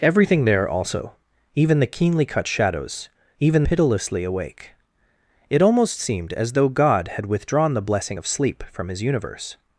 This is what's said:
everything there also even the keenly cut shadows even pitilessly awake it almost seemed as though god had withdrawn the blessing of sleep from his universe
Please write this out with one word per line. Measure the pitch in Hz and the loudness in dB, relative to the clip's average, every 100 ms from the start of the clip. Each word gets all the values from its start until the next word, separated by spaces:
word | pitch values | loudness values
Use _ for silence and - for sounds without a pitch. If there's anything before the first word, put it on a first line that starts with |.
everything | 151 190 202 170 | 4 4 4 4
there | 117 98 98 | 4 2 2
also | 87 95 - - _ _ _ _ | -2 -4 -6 -8 _ _ _ _
even | - 156 151 | 0 2 4
the | |
keenly | 127 - 170 165 | 2 0 0 2
cut | 147 113 - | 0 -2 -4
shadows | - 101 80 - - - _ _ _ | 0 0 -2 -8 -12 -16 _ _ _
even | 147 156 | 2 4
pitilessly | 143 170 151 101 - 95 90 | 2 2 2 2 -2 -6 -4
awake | 92 78 - - _ _ _ _ _ _ _ _ | -4 -6 -12 -20 _ _ _ _ _ _ _ _
it | 143 | 4
almost | 190 240 233 - | 4 4 2 -2
seemed | - 95 85 | -4 -4 -6
as | - 117 | -4 -2
though | 135 139 | 2 2
god | 131 147 101 85 | 4 2 2 -2
had | - 104 | -8 -4
withdrawn | 104 - 143 160 | -4 0 0 0
the | 120 | -2
blessing | 101 104 - 92 | -2 -2 -4 -8
of | - | -8
sleep | - 135 - - | -2 -2 -2 -12
from | - 90 | -10 -8
his | 92 | -4
universe | 117 131 73 - - - _ | -4 -4 -6 -12 -16 -18 _